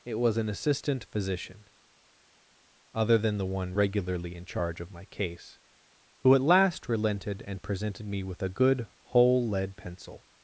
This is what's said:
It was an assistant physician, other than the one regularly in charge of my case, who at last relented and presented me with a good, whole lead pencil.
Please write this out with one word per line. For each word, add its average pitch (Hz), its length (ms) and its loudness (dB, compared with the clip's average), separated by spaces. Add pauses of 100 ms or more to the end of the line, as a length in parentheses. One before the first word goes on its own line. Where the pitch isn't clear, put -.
It 120 120 -6
was 117 200 2
an 110 140 0
assistant 135 540 -2
physician, 98 640 -4 (1300)
other 113 220 4
than 107 200 2
the 98 80 0
one 92 300 -2
regularly 92 600 0
in 87 100 -10
charge 85 340 -4
of 92 120 -10
my 90 140 -14
case, - 520 -8 (640)
who 131 160 6
at 131 60 4
last 175 460 2
relented 104 600 -2
and 98 160 -8
presented 104 420 -4
me 101 180 -4
with 95 200 -6
a 95 60 -2
good, 131 380 2 (120)
whole 123 480 4
lead 98 280 -2
pencil. 87 500 -14 (180)